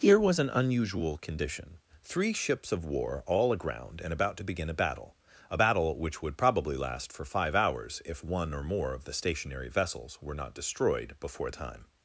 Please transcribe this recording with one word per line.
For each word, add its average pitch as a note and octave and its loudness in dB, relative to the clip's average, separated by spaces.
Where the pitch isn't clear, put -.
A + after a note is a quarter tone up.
Here G3+ 10
was F#3 6
an C#3 2
unusual A2 2
condition D#2+ -6
three G#3+ 0
ships - -2
of F2+ 0
war C#2 -2
all A2+ 4
aground C2+ -4
and E2 -4
about F#2+ 0
to G#2 -8
begin F2 -4
a E2 -4
battle, D#2+ -2
a F#2+ -2
battle F#2 4
which D#2 -4
would D2+ -6
probably F2+ 2
last C2 -6
for - -10
five E2+ -2
hours D#2 0
if - -8
one E2 -2
or C#2+ -6
more D2+ -2
of C2 -10
the C2+ -10
stationary C2+ -4
vessels B1 -2
were D2 -8
not C#2+ -8
destroyed C2+ 0
before - -6
time. A#1+ -12